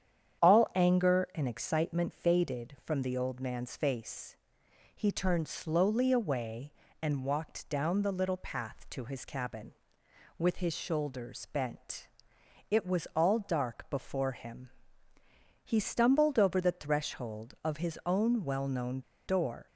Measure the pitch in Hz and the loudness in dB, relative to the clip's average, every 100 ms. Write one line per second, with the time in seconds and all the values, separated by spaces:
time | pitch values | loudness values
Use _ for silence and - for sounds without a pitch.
0 | _ _ _ _ 170 214 - 190 180 180 | _ _ _ _ 6 8 6 2 4 4
1 | 180 180 185 - 135 - - 156 165 170 | 4 2 0 -4 -4 -4 -2 0 0 0
2 | 165 - 170 180 170 123 120 - - 147 | -2 -2 2 2 2 -4 -8 -14 -4 -2
3 | 127 127 127 127 131 123 123 - 143 120 | 0 -2 -2 -4 -4 -4 -6 -2 -2 -2
4 | - - - - _ _ _ _ _ _ | -6 -14 -16 -20 _ _ _ _ _ _
5 | 208 - 185 170 156 - - 165 196 220 | -2 2 2 2 0 -8 -2 2 2 2
6 | 254 254 190 127 113 113 143 _ _ _ | 2 2 0 -2 -2 -8 -10 _ _ _
7 | 156 139 131 147 160 - - 143 156 196 | -2 0 0 -2 -4 -14 -4 -2 0 0
8 | 202 185 185 185 - 131 110 - - - | 0 0 -2 -2 -4 -6 -6 -10 -12 -8
9 | 120 135 - 139 123 113 107 _ _ _ | -6 -8 -6 -6 -4 -6 -12 _ _ _
10 | _ - - - 175 - 175 - - 156 | _ -20 -20 -2 0 2 -2 -2 -4 -2
11 | 147 131 117 - - 147 127 113 - - | -2 -6 -10 -12 -6 -4 -4 -6 -14 -16
12 | - - _ _ _ - _ 214 180 180 | -16 -20 _ _ _ -20 _ 0 2 -2
13 | - 160 170 226 - 160 123 - - 139 | 0 2 4 2 0 0 0 -4 -6 -6
14 | - 135 135 123 117 123 127 - - - | -4 -2 -2 -2 -12 -12 -16 -20 -20 -20
15 | - - - - - _ - 220 - - | -20 -20 -20 -20 -20 _ 0 0 0 2
16 | 240 269 302 254 196 185 175 - 143 147 | 4 6 4 4 4 4 0 -2 -2 -2
17 | - - 120 107 117 - 160 151 170 - | -2 -8 -8 -8 -10 -6 -6 -2 -4 -4
18 | - 190 226 240 143 135 139 127 123 131 | -2 0 2 0 0 -2 0 -2 -2 -6
19 | - _ - 185 135 135 - | -8 _ -2 0 0 -4 -14